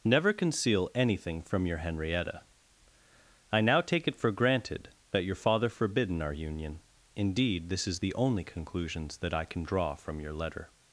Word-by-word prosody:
Never 140 Hz, -, +6 dB
conceal 140 Hz, -, +2 dB
anything 95 Hz, -9 st, +1 dB
from 90 Hz, -3 st, 0 dB
your 85 Hz, -1 st, -2 dB
Henrietta. 80 Hz, +1 st, -3 dB, 1.1 s
I 110 Hz, 0 st, +5 dB
now 125 Hz, +10 st, +7 dB
take 170 Hz, -2 st, 0 dB
it -, -, +2 dB
for 115 Hz, -, +2 dB
granted 120 Hz, +3 st, +1 dB, 0.2 s
that 100 Hz, -3 st, +2 dB
your 95 Hz, 0 st, -2 dB
father 110 Hz, +5 st, +3 dB
forbidden 105 Hz, -5 st, 0 dB
our 75 Hz, -1 st, -3 dB
union; 75 Hz, 0 st, -7 dB, 0.4 s
indeed 100 Hz, -4 st, +1 dB
this 95 Hz, +1 st, -1 dB
is 90 Hz, -3 st, -2 dB
the 95 Hz, +1 st, -2 dB
only 120 Hz, -6 st, +1 dB
conclusions 80 Hz, -2 st, -6 dB
that 85 Hz, -1 st, -4 dB
I 80 Hz, 0 st, +1 dB
can 85 Hz, +1 st, -6 dB
draw 80 Hz, -, -1 dB
from 75 Hz, -1 st, -9 dB
your 75 Hz, 0 st, -8 dB
letter. 80 Hz, 0 st, -7 dB
95 Hz, 170 wpm, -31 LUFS, 80-115 Hz, 1.1 s, now